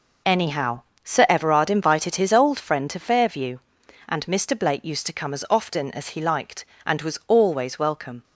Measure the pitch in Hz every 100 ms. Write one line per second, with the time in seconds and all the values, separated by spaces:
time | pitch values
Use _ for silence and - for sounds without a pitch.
0 | _ _ 185 180 165 147 127 120 _ _
1 | - - - 170 160 151 156 208 160 156
2 | 175 170 190 220 294 277 - 143 143 180
3 | - 240 233 147 127 127 _ _ _ -
4 | - 156 160 190 - 247 170 143 160 147
5 | - - 147 139 - 220 - 170 139 -
6 | - 165 165 151 - - - _ - 147
7 | 156 - - 233 208 139 127 - 151 151
8 | - 120 _